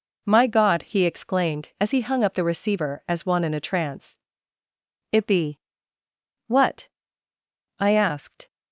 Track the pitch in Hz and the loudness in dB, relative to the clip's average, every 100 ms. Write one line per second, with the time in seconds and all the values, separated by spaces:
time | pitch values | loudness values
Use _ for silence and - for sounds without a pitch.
0 | _ _ - 220 254 220 214 170 - 196 | _ _ 2 4 4 2 2 0 -2 0
1 | 175 - - 185 170 151 - _ 208 269 | 0 0 -4 -2 0 -4 -8 _ 0 0
2 | 220 262 202 - 170 170 - 202 151 143 | 0 0 0 0 -2 -2 -2 -2 -4 -6
3 | - 170 - 175 165 151 - 180 151 135 | -6 -4 0 0 0 -4 -4 -4 -4 -6
4 | - - _ _ _ _ _ _ _ _ | -12 -14 _ _ _ _ _ _ _ _
5 | _ 220 208 185 151 151 _ _ _ _ | _ 0 2 0 0 -6 _ _ _ _
6 | _ _ _ _ _ 254 262 - - _ | _ _ _ _ _ 2 2 -2 -16 _
7 | _ _ _ _ _ _ _ _ 202 214 | _ _ _ _ _ _ _ _ 2 2
8 | 196 147 - _ - _ _ | 0 -4 -10 _ -20 _ _